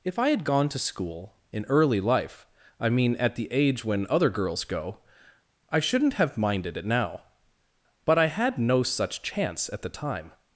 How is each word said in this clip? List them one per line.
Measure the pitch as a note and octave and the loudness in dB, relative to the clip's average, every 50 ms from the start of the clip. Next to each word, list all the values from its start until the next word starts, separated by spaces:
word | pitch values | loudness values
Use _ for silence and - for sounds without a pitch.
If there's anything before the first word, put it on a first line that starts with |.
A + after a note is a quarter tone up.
| _ | _
"If | F#3 F3+ | -4 -2
I | A#3 B3 D4 | 0 2 2
had | D4+ A3 D3+ | 2 0 0
gone | D3 C#3 C#3 C#3+ D3 | 2 2 2 2 2
to | - B2+ | 0 -4
school | - - - - F#2 E2+ E2 E2 F#2 G2+ _ _ _ _ | -6 -6 -4 -4 -6 -6 -6 -10 -12 -14 _ _ _ _
in | - G#2+ G#2+ | -8 -8 -2
early | - C3+ D3+ D#3+ C#3+ A#2+ G2 | 2 4 4 4 4 4 2
life | F#2+ A2 B2+ A2 E2+ D#2 - - - _ _ _ _ - _ _ | 2 2 2 2 0 -4 -12 -18 -20 _ _ _ _ -20 _ _
I | A2+ A2+ | 0 2
mean | A#2 B2+ B2 A#2+ A#2+ | 2 4 4 2 2
at | - B2 A#2+ - | 2 0 -2 0
the | - A#2 - | -2 -6 -2
age | A#2+ C3+ D3 C#3 C3 A2+ - | 0 2 2 2 0 0 -2
when | A2 G#2 G2+ G2+ | -2 0 0 0
other | - C3+ E3 F3+ B2+ | 0 2 2 2 2
girls | F#2 G#2+ F#2+ F2 E2+ - - | 2 0 -2 -2 -2 -4 -6
go | - F#2+ E2 D#2 F2+ G#2+ - _ _ _ - - - _ _ _ _ _ _ _ _ | -6 -6 -6 -6 -8 -10 -12 _ _ _ -20 -20 -20 _ _ _ _ _ _ _ _
I | - D#3+ | -2 -2
shouldn't | D3+ - - B3+ D4 C#4+ - | 0 0 2 2 2 2 2
have | - F3 C#3 - | 2 0 0 2
minded | - G#2+ G#2 G2+ F#2+ F2 F2 D#2+ | 0 0 2 0 0 -2 -4 -6
it | E2 E2 | -6 -2
now. | G#2+ A#2 B2 A2 E2 E2+ - - _ _ _ _ _ _ _ _ _ _ _ _ _ _ _ _ | 0 0 0 0 -2 -6 -12 -16 _ _ _ _ _ _ _ _ _ _ _ _ _ _ _ _
But | - D#3+ | 2 4
I | E3 D#3+ | 4 4
had | D#3 D3 G3+ A#3 C4+ A3+ | 0 0 -2 -2 -2 0
no | D#3 A#2 A#2 B2+ B2+ B2 | 0 2 4 4 2 2
such | - - - G#2 - - - | 0 0 -2 -2 -2 -2 -8
chance | - - - G3+ F3+ G#2 E2+ - - - | -10 -8 -4 -2 -4 -2 -2 -6 -6 -6
at | - - - | -6 -8 -8
the | F#2 | -10
time. | - - D3 D3 A2+ F2 D#2+ E2 - _ _ _ _ | -8 -6 -6 -6 -6 -6 -8 -12 -20 _ _ _ _